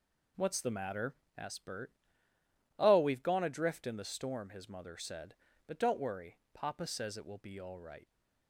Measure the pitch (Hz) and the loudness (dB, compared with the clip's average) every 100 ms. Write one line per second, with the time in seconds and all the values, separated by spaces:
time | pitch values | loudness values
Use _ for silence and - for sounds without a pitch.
0 | _ _ _ - 190 - 127 104 95 101 | _ _ _ -2 0 2 -2 -2 -2 -2
1 | 123 - _ - 101 - - 95 127 _ | -4 -6 _ -10 -8 -8 -10 -10 -10 _
2 | _ _ _ _ _ _ _ - 208 196 | _ _ _ _ _ _ _ 6 10 10
3 | 147 127 - 185 170 143 165 160 123 110 | 8 2 2 2 2 2 0 0 -6 -6
4 | 98 - 131 127 98 101 95 95 87 85 | -6 -6 -4 -4 -6 -12 -10 -12 -10 -10
5 | - 85 85 - _ _ - 156 240 - | -8 -8 -10 -16 _ _ -14 0 2 2
6 | 135 95 85 - _ - 147 - 170 - | -2 -4 -10 -18 _ -6 -6 -4 -6 -4
7 | 110 104 90 101 101 95 92 92 82 73 | -4 -6 -10 -12 -10 -10 -10 -10 -12 -14
8 | - _ _ _ | -18 _ _ _